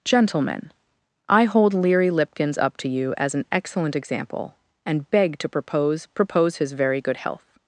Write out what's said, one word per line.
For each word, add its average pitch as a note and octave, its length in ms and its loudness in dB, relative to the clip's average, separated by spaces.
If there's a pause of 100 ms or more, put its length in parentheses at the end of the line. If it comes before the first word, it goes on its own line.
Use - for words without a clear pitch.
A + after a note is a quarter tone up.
Gentlemen, D#3+ 680 0 (580)
I G#3+ 140 6
hold G#3+ 320 4
Leary F3+ 340 4
Lipkins D3+ 480 -2
up - 200 0
to C3+ 120 -6
you C3 280 -2
as C#3+ 180 -4
an C#3 160 -2
excellent E3 460 -4
example; - 580 -8 (300)
and D3+ 260 -4
beg F#3+ 280 2
to - 100 -6
propose D3+ 680 -2
propose E3+ 400 0
his C#3+ 160 -2
very C3+ 300 0
good B2+ 160 -2
health." - 260 -8 (240)